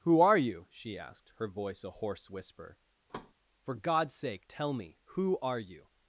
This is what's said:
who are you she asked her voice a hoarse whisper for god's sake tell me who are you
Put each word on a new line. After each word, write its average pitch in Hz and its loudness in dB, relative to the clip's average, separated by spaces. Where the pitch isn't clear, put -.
who 170 8
are 196 10
you 104 0
she 104 -10
asked - -14
her 110 -2
voice 98 -6
a 95 -8
hoarse 98 -8
whisper 92 -14
for 135 -8
god's 160 0
sake 110 -8
tell 147 -4
me 95 -6
who 185 0
are 127 -2
you 92 -16